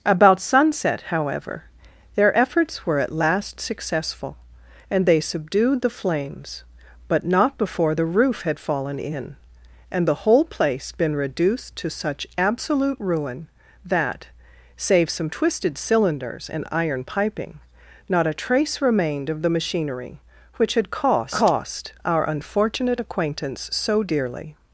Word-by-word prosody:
About 195 -1 +8
sunset, 275 +9 +3
however, - - -3 0.5
their 205 0 +5
efforts 300 +3 +2
were 155 -4 +1
at - - -1
last 165 +5 0
successful, 165 - -4 0.5
and 190 -1 +2
they 165 -3 +6
subdued 200 - 0
the 245 - +2
flames, 165 - -5 0.5
but - - +1
not 205 +10 +3
before 170 -7 0
the 165 +1 0
roof 225 +8 +2
had 155 -3 -1
fallen 140 -2 -4
in, 145 -4 -7 0.6
and 175 -2 0
the 150 -1 0
whole 245 +9 +6
place 130 - -2
been 155 -3 0
reduced 170 - -1
to 165 - -5
such 150 -2 -5
absolute 270 - +1
ruin 155 -6 -4 0.4
that, - - -1 0.5
save 165 - +3
some 160 -3 -3
twisted 315 - -1
cylinders 165 - 0
and 155 - -6
iron 155 -5 -1
piping, 200 -2 -4 0.5
not 175 -4 +2
a 155 - -1
trace 275 - 0
remained 160 - +1
of 155 0 -5
the 170 - +2
machinery 155 -5 -3 0.4
which 230 0 +2
had 225 -4 +1
cost 275 -3 +1
cost - - +1
our 165 -2 +1
unfortunate 220 - -1
acquaintance 155 - -4
so 215 0 +1
dearly. 150 - -4
170 Hz, 135 wpm, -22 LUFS, 155-220 Hz, 0.6 s, About